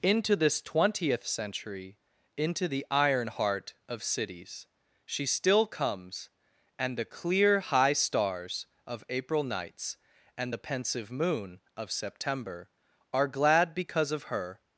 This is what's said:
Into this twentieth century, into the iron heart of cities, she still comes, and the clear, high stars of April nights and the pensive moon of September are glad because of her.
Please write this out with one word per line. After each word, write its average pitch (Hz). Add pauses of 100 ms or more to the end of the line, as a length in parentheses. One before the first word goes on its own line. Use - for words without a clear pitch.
Into 208
this 156
twentieth 160
century, 101 (360)
into 170
the 139
iron 139
heart 101 (120)
of 117
cities, - (400)
she -
still 196
comes, 98 (500)
and 127
the 113
clear, 196
high 135
stars 95 (220)
of 117
April 131
nights 98 (380)
and 123
the 117
pensive 123
moon 123 (160)
of 110
September 101 (440)
are 139
glad 156
because 160
of 147
her. 95 (160)